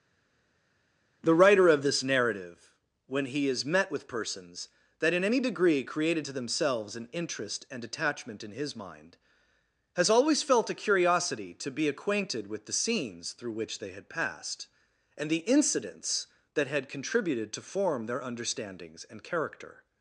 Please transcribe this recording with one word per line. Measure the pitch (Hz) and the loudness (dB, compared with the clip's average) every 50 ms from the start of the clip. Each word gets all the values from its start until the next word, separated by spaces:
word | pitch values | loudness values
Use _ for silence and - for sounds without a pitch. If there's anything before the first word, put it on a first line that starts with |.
| _ _ _ _ _ _ _ _ _ _ _ _ _ _ _ _ _ _ _ _ _ _ _ _ - | _ _ _ _ _ _ _ _ _ _ _ _ _ _ _ _ _ _ _ _ _ _ _ _ 4
The | 160 165 | 4 8
writer | 160 190 202 208 185 185 170 | 10 10 10 10 10 10 8
of | 156 143 135 | 8 6 4
this | 143 - - | 0 0 0
narrative, | 131 131 135 131 123 120 104 98 90 87 87 _ _ _ _ _ _ _ _ _ _ | 0 2 4 4 4 2 0 -2 -8 -12 -16 _ _ _ _ _ _ _ _ _ _
when | _ 131 139 139 | _ -4 -4 -2
he | 123 - 147 139 135 | -2 -2 0 0 0
is | 127 113 110 | 0 -2 -2
met | 139 170 190 190 190 | 0 0 0 0 0
with | 160 127 - - | -4 -8 -8 -6
persons, | 127 113 101 - - 98 90 87 87 - - _ _ _ _ _ _ _ | -6 -6 -6 -6 -8 -10 -12 -16 -14 -14 -16 _ _ _ _ _ _ _
that | 156 160 170 | 0 0 2
in | 180 185 | 2 0
any | 208 240 277 | 2 0 0
degree | 247 170 175 147 185 175 156 139 117 | 0 -2 0 2 4 4 4 4 0
created | - - 156 156 165 170 160 151 | -4 -4 -2 0 0 0 -2 -4
to | 135 | -6
themselves | 131 131 123 113 - - 170 143 127 113 104 104 101 | -8 -8 -6 -6 -2 0 0 0 0 -2 -4 -8 -10
an | 117 117 - | -12 -12 -8
interest | - 170 170 151 - - 110 98 - - - _ | -6 -8 -6 -6 -6 -8 -8 -8 -8 -12 -10 _
and | 135 123 113 | -12 -12 -10
attachment | 107 - - 160 151 - - - 120 107 101 | -10 -6 -2 -2 -2 -2 -4 -10 -12 -12 -12
in | 110 104 | -12 -12
his | 101 120 147 139 123 | -8 -8 -8 -8 -8
mind, | 117 98 87 80 76 78 82 - _ _ _ _ _ _ _ _ _ _ _ _ _ _ _ _ | -10 -12 -14 -14 -18 -20 -20 -20 _ _ _ _ _ _ _ _ _ _ _ _ _ _ _ _
has | - 180 170 | 0 4 6
always | 220 240 277 311 302 - | 6 6 6 4 2 2
felt | - - 262 233 - - | 2 2 2 2 2 0
a | 180 | -6
curiosity | - - 214 202 185 175 175 - 190 - - 135 110 98 87 87 | -4 0 2 4 4 6 4 4 4 2 -2 -4 -6 -8 -12 -12
to | _ - 143 | _ -10 -8
be | 127 147 156 147 | -4 -2 -2 -2
acquainted | 139 - - 202 202 208 196 190 - 117 101 101 | -2 -2 -4 -2 -2 -2 -2 -4 -6 -8 -6 -6
with | 107 101 _ | -10 -10 _
the | - | -6
scenes | 107 - - 226 233 208 143 107 90 85 87 - - | -4 -2 0 0 -2 -2 -2 -6 -10 -10 -12 -14 -12
through | - 120 120 | -8 -8 -8
which | 107 110 110 - - - | -4 -4 -6 -6 -6 -10
they | 107 95 | -10 -12
had | 90 101 90 _ | -12 -14 -18 _
passed, | - 160 156 104 80 78 - - - - - _ _ _ _ _ _ _ _ _ _ | -6 -4 -4 -4 -6 -8 -10 -12 -10 -10 -12 _ _ _ _ _ _ _ _ _ _
and | - 151 156 | -8 -2 -2
the | 160 165 - | -2 -2 2
incidents | 220 262 302 269 - - 143 110 92 80 80 - - - - - _ _ _ _ _ _ | 4 4 4 4 4 0 -2 -4 -6 -12 -10 -6 -4 -4 -4 -6 _ _ _ _ _ _
that | 151 143 | -2 -2
had | 131 147 147 131 - | 0 -2 -4 -4 -4
contributed | - 143 127 - - 240 208 170 139 113 110 107 | -10 -10 -8 -2 -2 0 0 0 -2 -2 -2 -6
to | - 123 | -8 -12
form | - - - 190 196 180 147 120 110 | -12 -8 -4 -2 0 0 0 -2 -4
their | 110 120 139 135 | -6 -6 -6 -6
understandings | 127 120 117 117 - - - 113 98 92 82 87 80 80 82 - | -8 -8 -6 -6 -6 -6 -6 -8 -10 -10 -14 -16 -16 -16 -20 -20
and | _ 113 104 | _ -18 -18
character. | - - 175 165 143 - - - - 80 80 - _ _ _ _ | -10 -6 -4 -4 -4 -4 -8 -14 -18 -18 -20 -20 _ _ _ _